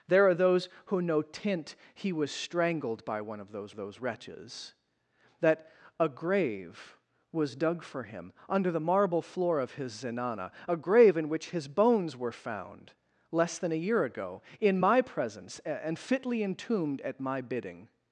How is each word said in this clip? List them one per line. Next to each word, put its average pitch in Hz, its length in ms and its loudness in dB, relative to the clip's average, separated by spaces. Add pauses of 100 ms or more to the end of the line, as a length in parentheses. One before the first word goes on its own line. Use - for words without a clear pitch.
There 196 200 8
are 180 80 6
those 180 340 4 (160)
who 185 160 0
know 160 200 2
tint 180 540 -6 (180)
he - 180 -2
was 151 200 -2
strangled 160 720 -2
by 107 160 -4
one 107 180 -10
of 101 120 -16
those 101 240 -10
those 101 240 -10
wretches, 104 760 -10 (680)
that 160 280 2 (300)
a 160 100 4
grave 131 880 -4 (340)
was 147 240 -2
dug 160 280 -2
for 135 200 -10
him 95 300 -14 (160)
under 185 220 2
the 160 100 -2
marble 175 400 2
floor 175 380 -2
of 127 140 -4
his 127 200 -8
zenana, 117 580 -6 (160)
a 175 100 0
grave 185 400 8
in 156 120 -2
which 156 220 -4
his 156 160 -4
bones 190 480 2
were 120 160 -4
found 92 600 -10 (380)
less 165 280 0
than 165 140 -2
a 160 120 -2
year 202 200 2
ago, 98 360 -8 (200)
in 190 200 4
my 208 220 4
presence, 117 600 -6
and 156 380 -4
fitly 247 440 -2
entombed 180 580 -2
at 135 200 -8
my 131 200 -2
bidding. 104 480 -8 (220)